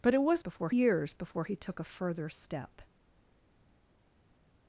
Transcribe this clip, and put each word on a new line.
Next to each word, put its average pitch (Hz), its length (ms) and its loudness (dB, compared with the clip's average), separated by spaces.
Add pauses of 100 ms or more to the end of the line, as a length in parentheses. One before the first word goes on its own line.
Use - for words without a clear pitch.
But 240 120 6
it 269 100 4
was 330 200 4
before 170 320 -6
years 214 440 4
before 165 320 -6
he 202 120 -4
took - 240 -10
a 160 40 -8
further 165 460 -6
step. - 520 -12 (1900)